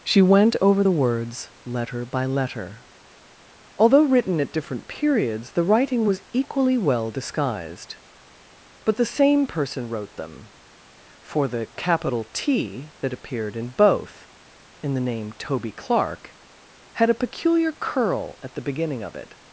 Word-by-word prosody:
She 200 - +5
went 195 +4 +7
over 200 +1 +5
the 195 -1 +4
words 120 -6 -1 0.2
letter 120 0 -5
by 130 +1 -3
letter. 135 -1 -4 0.9
Although 240 +8 +7
written 245 - +2
at 140 - -4
different 145 -6 -5
periods 135 - -1
the 170 - +2
writing 230 +4 +3
was 195 -2 0
equally 260 0 +1
well 125 - 0
disguised. - - -5 0.9
But 220 - +2
the 240 - +2
same 285 +3 +4
person 140 - -4
wrote 105 -3 -7
them, 80 0 -13 0.7
for 145 -3 -1
the 115 -1 -4
capital 135 -7 -1
"T" 155 - -2
that 135 - -3
appeared 115 -4 -7
in 120 +2 -6
both, 205 +9 +2 0.5
in 140 -2 -3
the 130 -1 -1
name 115 -4 -5
"Toby 120 -1 -5
Clark," 240 - -2 0.6
had 230 0 +3
a 235 - +1
peculiar 330 +5 +1
curl 245 -8 -2
at 130 -2 -12
the - - -8
beginning 140 -4 -4
of 90 - -10
it. - - -14
150 Hz, 145 wpm, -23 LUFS, -, 0.9 s, went